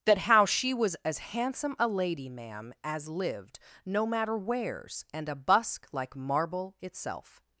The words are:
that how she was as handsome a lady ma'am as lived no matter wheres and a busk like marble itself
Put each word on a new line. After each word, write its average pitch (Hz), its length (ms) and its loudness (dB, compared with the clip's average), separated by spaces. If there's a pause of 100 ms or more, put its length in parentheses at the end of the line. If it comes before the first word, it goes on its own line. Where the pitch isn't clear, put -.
that 202 140 6
how 214 260 8
she 254 280 0
was 220 220 2 (100)
as 220 140 0
handsome 262 580 -4
a 240 100 2
lady 180 420 -2
ma'am 117 440 -10 (100)
as 151 240 -4
lived 156 520 -6 (260)
no 202 200 0
matter 220 320 -2
wheres 196 760 -4
and 151 160 -6
a 143 60 -4
busk 185 560 2
like 131 240 -4
marble 160 640 -2
itself - 600 -10 (180)